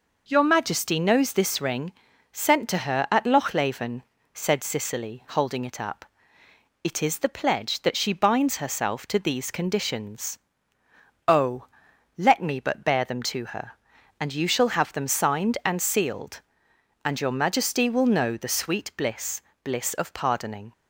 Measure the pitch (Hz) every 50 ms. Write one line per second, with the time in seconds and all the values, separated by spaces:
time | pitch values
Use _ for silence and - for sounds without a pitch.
0 | _ _ _ _ _ - 269 285 285 302 330 330 320 - 180 - - - 170 160
1 | 170 190 220 262 277 - - 196 190 - - - 143 135 123 123 147 180 _ _
2 | _ _ _ _ _ _ _ - - - 302 302 226 - - 170 - 139 131 131
3 | 139 - - 226 - 247 254 285 - - - 165 143 135 127 - 120 120 120 123
4 | _ _ _ _ _ _ _ - - - 151 139 - - - 147 - - - 123
5 | 117 107 113 127 _ - - 156 143 127 135 127 123 123 - - 113 104 - _
6 | - _ _ _ _ _ _ _ - - - _ _ _ _ _ - 165 - -
7 | 156 156 156 - - 269 _ - - 277 170 110 104 - - - - 180 - -
8 | - 214 185 - - 202 226 254 285 - - - 147 131 - - 120 104 107 -
9 | - - - 202 - 160 135 123 - - - - 170 185 190 208 - - 139 113
10 | 107 101 107 - - - - _ _ _ _ _ _ _ _ _ _ _ _ _
11 | _ _ _ _ _ - 165 151 135 123 123 123 - _ _ _ _ _ _ _
12 | _ _ _ - 175 240 254 - 180 156 139 131 _ 135 - - - 156 139 131
13 | 127 - 123 123 120 - - 131 117 - - 113 120 117 - _ _ _ _ -
14 | _ _ _ _ 156 147 135 147 165 180 - - 247 240 - - 151 - - 147
15 | 135 135 - - - 147 143 156 190 220 240 - _ 185 180 175 - - - 220
16 | 180 131 104 101 - - - - _ _ _ _ _ _ _ _ _ _ _ _
17 | _ 147 143 135 143 131 127 131 143 175 - 262 - - - 247 247 240 226 254
18 | 262 247 214 165 123 117 117 113 - 123 - - - - 170 208 - - _ -
19 | 139 117 110 - - - - - _ _ _ _ _ 139 127 123 - - - -
20 | - - _ - 139 131 120 117 - 107 107 101 101 113 _ _ _